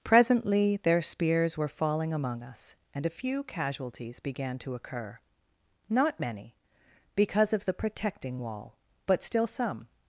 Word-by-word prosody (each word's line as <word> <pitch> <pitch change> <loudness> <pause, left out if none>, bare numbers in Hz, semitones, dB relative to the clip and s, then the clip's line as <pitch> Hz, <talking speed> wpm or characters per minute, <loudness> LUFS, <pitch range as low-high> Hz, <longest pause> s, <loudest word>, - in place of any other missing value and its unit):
Presently 225 -4 +6
their 170 -3 +4
spears 165 0 +2
were 150 -1 0
falling 155 +2 -1
among 125 -6 -3
us 120 -3 -3 0.2
and 140 +2 -5
a - - +3
few 260 +11 -3
casualties 135 - -5
began 130 -2 -5
to 130 +1 -6
occur, 120 -3 -9 0.7
not 270 +7 +3
many, 115 -1 -6 0.6
because 210 +2 +4
of 210 -1 0
the 185 - +1
protecting 190 -12 -4
wall, 110 -3 -9 0.3
but 190 -2 +3
still 230 -1 +3
some. 215 - -2
165 Hz, 145 wpm, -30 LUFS, 125-210 Hz, 0.7 s, Presently